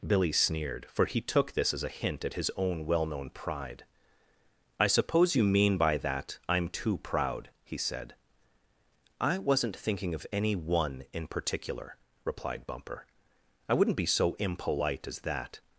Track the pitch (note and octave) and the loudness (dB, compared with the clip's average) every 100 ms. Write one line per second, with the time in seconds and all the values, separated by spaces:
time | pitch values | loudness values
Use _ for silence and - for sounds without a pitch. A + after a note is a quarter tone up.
0 | D#2+ G2 F2 C#2+ - D#2+ D2 B1 - - | 4 4 4 2 0 0 -4 -6 -6 0
1 | F#2 A#2 - D3 - - - - C#2+ - | 0 0 0 0 0 0 0 -2 -6 -4
2 | F#2+ D2 E2 F2 D#2 - F#2+ E2+ D#2 E2+ | -4 -2 -4 -4 -4 -2 -2 -2 0 0
3 | D#2+ D2 C2+ - - D2 C2+ A#1+ - _ | 0 -4 -8 -6 -6 -6 -8 -12 -18 _
4 | _ _ _ _ _ _ _ - G#2 - | _ _ _ _ _ _ _ 0 2 4
5 | - E3 F3+ C3+ G2+ G2 G2+ F#2 D#2+ D2 | 4 4 6 6 6 6 6 4 4 2
6 | C#2 C#2 - - - F2+ F2 - A2+ F#2+ | -2 -4 -6 -12 -2 0 0 -2 -2 -2
7 | - D#2+ C2+ A#1 A1 _ _ C#2+ - B1 | -2 -2 0 -4 -10 _ _ -6 -4 -6
8 | A#1+ - _ _ _ _ _ _ _ _ | -10 -18 _ _ _ _ _ _ _ _
9 | _ _ C3 F#3 F#3+ C3+ A#2 - - G2+ | _ _ -2 0 2 2 2 -2 -2 0
10 | F#2+ D#2+ - G2+ G#2+ G2 D#2 E2+ D2+ C2 | 0 -2 -2 0 0 0 2 2 2 -4
11 | B1+ E2+ D#2+ - - - - B1 - - | -8 -8 -4 -4 -2 -4 -4 -6 -8 -16
12 | _ _ - - - B1 - B1 - A1+ | _ _ -6 -4 -6 -6 -8 -10 -8 -10
13 | - _ _ _ _ _ - B2+ A3 C#3+ | -12 _ _ _ _ _ -2 2 4 2
14 | F2 - F2 - G2 F2 - C#2+ D2 C#2 | 0 2 2 2 -2 -2 -2 0 0 -2
15 | C#2 C#2 D#2+ C#2+ B1 - _ | -8 -8 -4 -4 -6 -14 _